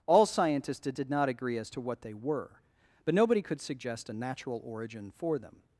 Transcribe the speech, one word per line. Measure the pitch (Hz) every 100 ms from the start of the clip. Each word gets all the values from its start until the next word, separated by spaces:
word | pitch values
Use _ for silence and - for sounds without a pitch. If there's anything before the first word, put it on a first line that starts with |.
All | - 185
scientists | 214 - 170 143 139 131
did | 143
did | 131 131
not | 143 139
agree | 120 127 117
as | 107
to | -
what | 123 120
they | 113
were, | 104 123 143 90 - _ _ _ _
but | -
nobody | 175 226 220
could | - 147
suggest | - 131 123 113 -
a |
natural | 110 123 127 135 117
origin | 120 110 113 110 101
for | - 165 147
them. | 87 - _